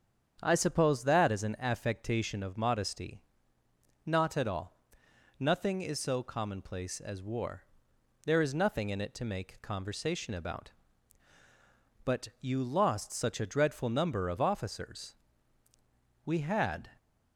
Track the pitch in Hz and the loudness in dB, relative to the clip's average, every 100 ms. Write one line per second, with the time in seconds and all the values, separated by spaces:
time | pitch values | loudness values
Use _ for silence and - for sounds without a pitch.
0 | _ _ _ - - 170 175 - 156 135 | _ _ _ -4 2 4 4 6 6 6
1 | 127 165 160 104 107 107 127 117 120 110 | 4 6 6 4 0 -2 -2 0 0 -2
2 | - 117 107 104 95 95 117 110 95 - | 0 0 0 -4 -6 0 0 2 -2 -4
3 | 92 104 _ _ _ _ _ _ _ _ | -10 -12 _ _ _ _ _ _ _ _
4 | - 160 160 151 113 87 - _ _ - | 0 2 2 2 0 -2 -6 _ _ -20
5 | _ _ _ _ 135 180 202 190 180 143 | _ _ _ _ 0 2 0 -2 -4 -4
6 | - 127 120 117 104 95 - 92 92 - | 0 -2 -2 -4 -4 -6 -6 -6 -6 -8
7 | 92 98 98 117 98 90 _ - _ _ | -8 -8 -6 -4 -4 -6 _ -20 _ _
8 | _ _ - 165 151 147 208 - 104 98 | _ _ 2 2 2 2 0 0 -2 -2
9 | 104 - 120 95 92 - - 98 95 101 | -4 -4 -4 -4 -6 -14 -6 -4 -4 -4
10 | 156 170 - 90 85 - - _ _ _ | -2 -4 -4 -6 -4 -6 -10 _ _ _
11 | _ - _ - - _ _ _ _ _ | _ -20 _ -20 -20 _ _ _ _ _
12 | - 127 - _ 131 131 123 151 202 104 | -2 -2 -4 _ -2 0 0 2 2 2
13 | - - 120 - 107 135 147 - 123 120 | -6 -2 -2 -2 -2 2 2 2 0 0
14 | 170 104 90 87 156 202 110 - 87 - | 0 0 -2 2 0 0 -6 -8 -12 -12
15 | - _ _ _ _ _ _ _ _ _ | -16 _ _ _ _ _ _ _ _ _
16 | _ _ - 165 147 214 117 78 - - | _ _ -2 -2 0 0 0 -2 -10 -20
17 | _ _ _ | _ _ _